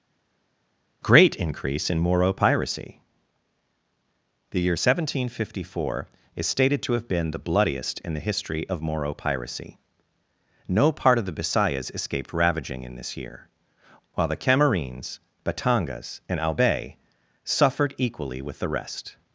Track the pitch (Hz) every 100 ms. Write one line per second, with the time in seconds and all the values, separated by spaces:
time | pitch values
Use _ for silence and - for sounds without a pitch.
0 | _ _ _ _ _ _ _ _ _ _
1 | - 127 185 - 82 73 69 71 - 82
2 | 87 90 90 95 107 113 71 - - -
3 | _ _ _ _ _ _ _ _ _ _
4 | _ _ _ _ _ 92 87 85 - 156
5 | 151 135 123 - 107 98 85 87 73 58
6 | - _ _ - - - 135 139 - 120
7 | - 87 82 73 73 90 101 67 - -
8 | - 78 98 101 - 80 - 87 80 78
9 | 73 73 76 67 62 - - - _ _
10 | _ _ _ _ _ _ - 95 147 151
11 | 135 120 95 76 85 113 101 69 62 92
12 | - 73 67 82 85 78 69 65 64 62
13 | - - 58 58 - _ _ _ _ -
14 | _ - 80 78 - 135 147 95 67 62
15 | - - _ _ - - 127 120 78 60
16 | - - - 85 80 78 123 67 62 -
17 | _ _ _ _ - - 139 - 143 -
18 | 123 - 71 64 69 - 85 71 50 -
19 | - - _